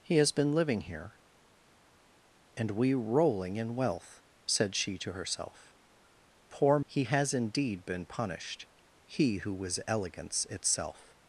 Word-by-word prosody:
"He 170 - +2
has 150 0 +7
been 145 0 +2
living 150 -9 +2
here, - - -13 1.3
and 110 -2 -2
we 125 +6 +3
rolling 110 - +2
in 115 +1 -4
wealth!" 130 -1 -3 0.2
said 105 -4 +3
she 100 -3 0
to - - -6
herself. - - -7 0.7
"Poor 145 0 +5
he 140 -2 -1
has 140 0 +2
indeed 115 -5 -1
been 90 -2 -5
punished - - -6 0.4
he 100 - +1
who 100 +3 -5
was 95 -2 -3
elegance 105 -6 -1
itself." - - -1
115 Hz, 135 wpm, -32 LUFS, 100-140 Hz, 1.3 s, has